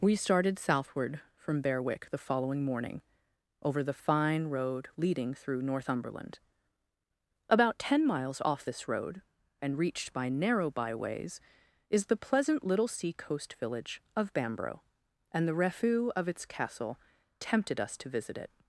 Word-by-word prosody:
We 205 +2 +7
started 190 -1 +4
southward 140 -2 0
from 150 -2 -2
Berwick 130 -2 -1
the - - -3
following 135 +1 -1
morning 120 -3 -3 0.6
over 145 0 +1
the 140 +1 -1
fine 155 +3 +3
road 130 -2 -2
leading 155 -7 0
through 135 -2 -3
Northumberland. 135 -2 -3 1.1
About 230 0 +7
ten 290 +2 +4
miles 135 - -1
off 150 -2 +1
this 125 - -6
road, 130 +11 -3 0.4
and 140 0 -2
reached 170 +1 -1
by 130 -1 -1
narrow 180 - +3
byways, 115 -3 -4 0.5
is 210 -1 +4
the 230 - +4
pleasant 275 +5 +2
little 190 +5 +3
seacoast 165 -7 -4
village 115 -1 -6
of 210 -2 0
Bamborough, 115 -4 -3 0.5
and 165 0 +3
the 160 0 0
refu 235 +6 +3
of 180 -1 0
its 175 - -5
castle - - -5 0.4
tempted 225 -3 +1
us 100 +2 -3
to - - -10
visit 115 -5 -4
it. - - -9
150 Hz, 145 wpm, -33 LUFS, 130-195 Hz, 1.1 s, We